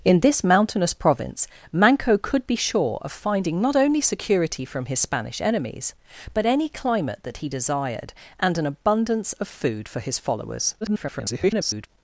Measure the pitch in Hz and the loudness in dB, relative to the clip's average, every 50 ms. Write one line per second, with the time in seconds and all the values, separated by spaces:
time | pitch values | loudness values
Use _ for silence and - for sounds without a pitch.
0 | - 180 185 175 156 285 285 - - 180 180 196 214 - - 208 175 170 - _ | 6 6 6 6 6 4 4 4 4 4 6 6 4 2 0 0 0 0 -2 _
1 | - 165 139 - 123 127 - - - - - - - - - 165 208 226 277 - | 2 2 2 2 -2 -6 -2 -2 -2 -2 -4 -20 -18 -4 2 4 6 6 6 4
2 | - 262 214 202 - - - 262 - - 240 - - - - 208 156 117 104 - | 4 2 2 2 2 -2 -2 -2 0 -2 -2 -2 -2 -2 0 0 0 0 -2 -4
3 | - 151 - - - 208 208 196 185 170 156 175 220 269 285 277 269 294 294 302 | -8 -10 -12 -6 -4 -2 -2 0 0 0 0 0 0 2 4 4 4 4 2 2
4 | 285 - 208 - - - 202 180 165 156 - - 131 - - 135 127 - 131 - | 0 0 -2 -4 0 2 2 2 2 0 -2 -8 -8 -8 -6 -8 -4 -2 0 0
5 | - - 160 123 110 117 - - - 214 233 202 127 110 - - - - - _ | 0 0 0 -4 -4 -6 -8 -2 -2 0 0 0 -2 -6 -8 -8 -10 -10 -10 _
6 | _ _ - - - - - 220 208 226 254 285 320 302 - - - 254 233 214 | _ _ -20 -18 -18 -4 -4 0 2 2 2 2 0 -2 -6 -4 -2 0 0 0
7 | 160 123 101 - - 123 113 - 156 143 131 131 123 - 143 139 139 131 113 - | 0 -4 -6 -8 -10 -12 -10 -8 -8 -6 -4 -4 -2 -2 -2 -2 -2 -4 -6 -8
8 | - - - - - - - - - 180 170 165 156 143 143 _ _ 214 214 220 | -10 -14 -18 -20 -20 -20 -6 -2 -2 0 0 0 -2 -2 -4 _ _ 2 2 2
9 | 226 226 226 220 196 - - _ 208 - - - - 131 110 107 107 - - 123 | 2 0 0 0 0 -4 -4 _ -6 -8 -6 -2 -2 -2 -2 -2 -10 -8 -8 -6
10 | - 139 127 - - - 120 107 113 110 113 117 - - - _ 220 202 214 - | -4 -4 -6 -4 -2 -4 -4 -4 -4 -8 -8 -4 -4 -6 -4 _ -4 -4 -4 -4
11 | - 143 - - - - 123 - - 190 220 214 160 - 107 107 - _ _ _ | -4 -8 -8 -6 -6 -6 -6 0 0 0 0 0 -2 -2 -6 -6 -10 _ _ _